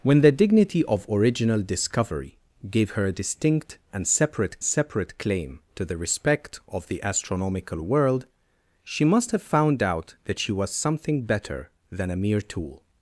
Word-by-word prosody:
When 140 +3 +7
the 150 0 +10
dignity 200 0 +5
of 105 -3 -1
original 115 +1 +2
discovery 90 - -2 0.3
gave 105 +1 +1
her 100 - -1
a 95 - 0
distinct 155 - -1 0.2
and - - -5
separate - - +2
separate - - -1
claim 85 -10 -4 0.2
to - - -5
the 90 - -6
respect 105 - 0
of - - -8
the - - -5
astronomical 95 -3 -3
world, 130 - +2 0.6
she 150 - -2
must 225 +10 +4
have 215 -5 -1
found 150 -6 +2
out 85 -4 -3
that - - -5
she - - -1
was 100 0 -3
something 150 -4 -1
better 110 -2 -4 0.2
than 90 0 -4
a 90 - -4
mere 105 +2 0
tool. 80 -9 -10
105 Hz, 160 wpm, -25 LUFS, 95-150 Hz, 0.6 s, the